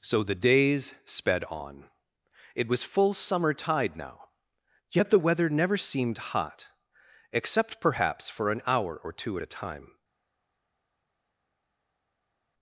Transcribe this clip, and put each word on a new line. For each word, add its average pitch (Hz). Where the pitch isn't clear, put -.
So 107
the 98
days 135
sped 90
on. 71
It 120
was 120
full 196
summer 175
tide 131
now; 71
yet 190
the 208
weather 165
never 165
seemed 123
hot, 80
except -
perhaps 98
for 104
an 107
hour 104
or 104
two 101
at 85
a -
time. 73